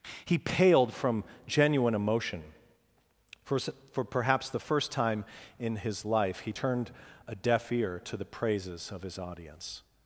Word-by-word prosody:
He 175 - +3
paled 165 -10 +6
from 115 -6 0 0.2
genuine 145 -5 +5
emotion. 105 -4 0 1.0
For 135 - 0
For 135 +1 -5
perhaps 130 +1 +1
the 125 -3 -3
first 150 +1 0
time 110 -5 0 0.3
in 115 -2 -3
his 105 -2 -5
life 105 -4 +1
he 110 - -6
turned 125 0 -2 0.3
a - - -8
deaf 120 +3 +1
ear 110 -7 -1
to - - -6
the - - -7
praises 95 -8 -4
of 95 -2 -11
his 95 -1 -9
audience. 85 -2 -10
115 Hz, 150 wpm, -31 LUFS, 100-130 Hz, 1.0 s, paled